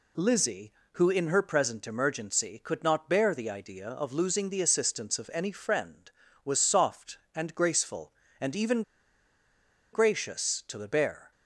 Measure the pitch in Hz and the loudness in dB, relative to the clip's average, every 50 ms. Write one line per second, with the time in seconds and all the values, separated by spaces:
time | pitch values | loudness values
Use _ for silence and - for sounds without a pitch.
0 | _ _ _ - 180 233 254 202 - 120 95 92 107 107 _ _ _ _ _ - | _ _ _ 0 2 2 4 4 2 0 -2 -10 -14 -18 _ _ _ _ _ 4
1 | 175 180 185 190 175 156 170 202 190 - - 147 135 120 113 107 - 120 110 120 | 4 4 4 2 0 4 2 2 2 4 2 2 2 2 -2 -8 -10 -8 -2 0
2 | 131 147 139 - 110 101 - - 117 95 101 117 _ - 165 - - 160 156 151 | 0 0 0 -2 -8 -2 -2 -2 -2 -2 -12 -14 _ -6 -6 0 2 2 2 2
3 | - - 175 202 226 208 170 131 113 107 101 101 101 - 95 92 95 110 127 127 | 2 2 2 4 4 2 2 0 -4 -4 -6 -6 -10 -12 -14 -10 -10 -10 -6 -6
4 | 147 127 127 151 180 185 180 202 196 196 196 190 175 - - 151 123 - - - | -6 -4 0 0 0 0 0 -2 -2 -2 -2 0 2 2 2 2 0 -2 -4 -4
5 | 110 104 - - 110 - - 165 180 202 180 - - - 214 156 95 85 78 - | -6 -4 -6 -6 -6 -8 -6 -4 -4 -4 -6 -6 -2 -2 0 -2 -2 -6 -14 -20
6 | _ - _ _ - _ _ _ _ 139 139 135 - - - 190 160 110 - - | _ -20 _ _ -20 _ _ _ _ -2 0 2 2 4 6 6 4 4 0 -8
7 | - - - - _ _ _ 165 160 165 - - 175 175 151 - - - - 85 | -18 -18 -20 -20 _ _ _ -8 -8 -6 0 0 2 2 2 0 -2 -2 -6 -10
8 | 78 - _ _ _ _ _ _ 135 135 139 196 220 220 247 233 208 _ _ _ | -10 -12 _ _ _ _ _ _ -6 -4 -2 -2 0 0 0 0 0 _ _ _
9 | _ _ _ _ _ _ _ _ _ _ _ _ _ _ _ _ _ _ _ - | _ _ _ _ _ _ _ _ _ _ _ _ _ _ _ _ _ _ _ 4
10 | 226 220 190 - - - - - - - - - - - - 104 104 101 - 151 | 4 4 4 0 -6 -8 -8 -6 -4 -4 -4 -6 -8 -12 -10 -10 -6 0 2 2
11 | 147 110 80 - - - _ _ _ | 2 2 -2 -8 -18 -20 _ _ _